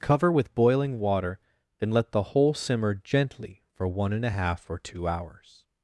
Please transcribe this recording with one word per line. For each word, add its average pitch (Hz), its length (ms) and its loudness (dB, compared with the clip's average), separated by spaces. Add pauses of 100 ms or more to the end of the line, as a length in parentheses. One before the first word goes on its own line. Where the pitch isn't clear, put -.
Cover 147 300 2
with 147 240 0
boiling 131 440 2
water, 95 400 -2 (380)
then 107 140 -2
let 113 200 2
the 104 120 2
whole 143 300 2
simmer 110 420 -2
gently 117 640 -4 (120)
for 95 140 -4
one 98 240 -2
and 113 140 -2
a 117 60 -2
half 90 400 -4
or 85 100 -8
two 87 280 -8
hours. - 580 -8 (180)